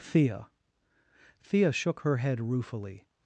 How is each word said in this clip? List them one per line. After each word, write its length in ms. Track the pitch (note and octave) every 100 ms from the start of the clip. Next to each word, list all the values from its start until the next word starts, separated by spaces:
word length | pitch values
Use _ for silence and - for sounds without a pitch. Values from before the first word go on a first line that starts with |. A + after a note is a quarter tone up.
Thea 460 | - E3+ C3+ G#2 - _ _ _ _ _ _ _ - _
thea 280 | - G3+ F#3
shook 280 | - E3+ D#3
her 180 | D3+ C3+
head 220 | C3+ B2
ruefully. 640 | A2+ B2+ A#2 A2+ G2+ F#2+ _ _